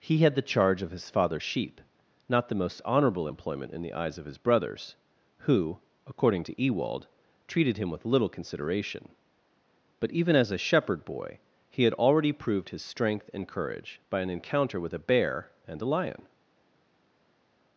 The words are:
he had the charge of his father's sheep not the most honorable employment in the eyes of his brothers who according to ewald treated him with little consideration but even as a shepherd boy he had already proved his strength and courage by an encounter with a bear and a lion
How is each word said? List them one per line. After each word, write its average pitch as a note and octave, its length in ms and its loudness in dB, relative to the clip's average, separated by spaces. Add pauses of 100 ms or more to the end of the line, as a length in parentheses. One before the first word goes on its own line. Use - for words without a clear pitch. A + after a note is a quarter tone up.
he D#3 160 2
had D#3 140 6
the C3+ 80 0
charge F#2+ 400 4
of F#2 80 -6
his F2 220 -12
father's E2+ 320 0
sheep - 400 -4 (480)
not A#2+ 180 2
the A2+ 80 -4
most F#2 300 -2
honorable A2+ 420 2
employment C#2 480 -8
in E2 80 -8
the E2+ 140 -8
eyes D#2 240 -4
of D2 80 -14
his C#2+ 100 -12
brothers G2 580 0 (460)
who F#2 400 2 (240)
according G#2+ 400 0
to - 180 -6
ewald C#2 440 -2 (400)
treated C3 320 0
him F#2+ 100 -2
with D#2+ 160 -8
little A#2 240 2
consideration - 840 -6 (840)
but - 120 -2
even E3+ 240 2
as A#2 160 6
a F#2 80 -2
shepherd B2 440 2
boy G1+ 360 -10 (320)
he B2 140 2
had A2 100 4
already D3 360 4
proved G#2 380 -2
his F2+ 140 -10
strength G#2+ 500 -2
and G2 160 -8
courage A#1 600 -8
by G2 100 0
an F#2 80 -2
encounter A2 500 -2
with E2+ 140 -4
a E2 60 -6
bear E2 540 0 (140)
and E2+ 140 -10
a A2+ 60 -4
lion D3+ 400 -4 (1500)